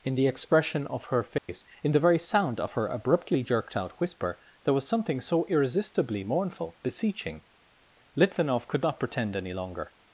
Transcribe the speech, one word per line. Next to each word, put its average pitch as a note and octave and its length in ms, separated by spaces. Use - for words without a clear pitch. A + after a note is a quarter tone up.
In C3 120
the C3 120
expression D3 600
of - 180
her B2 160
face, - 420
in D3 80
the D3+ 80
very E3+ 180
sound E3 420
of E2+ 140
her A2 140
abruptly C3 560
jerked A#2 340
out F#2 220
whisper, F#2 400
there C#3+ 100
was C3+ 140
something G#3 340
so E3+ 240
irresistibly C#3 800
mournful, C3+ 600
beseeching... B2 600
Litvinov D3+ 500
could C#3+ 160
not D#3 160
pretend A2 380
any F#2 180
longer. F#2 400